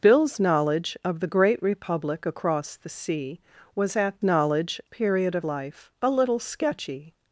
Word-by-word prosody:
Bill's 265 +4 +7
knowledge 160 -3 +2
of 180 -2 -2
the 185 - -2
great 190 +6 +4
republic 170 -6 -2
across 160 -2 -2
the - - -15
sea 155 -1 -6 0.3
was 200 +1 -1
at 200 0 0
knowledge 160 -2 +2
period 190 -5 0
of 175 -2 -2
life 145 -1 -7
a 250 - +4
little 255 -3 +2
sketchy. 165 - -5
180 Hz, 150 wpm, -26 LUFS, 155-200 Hz, 0.3 s, Bill's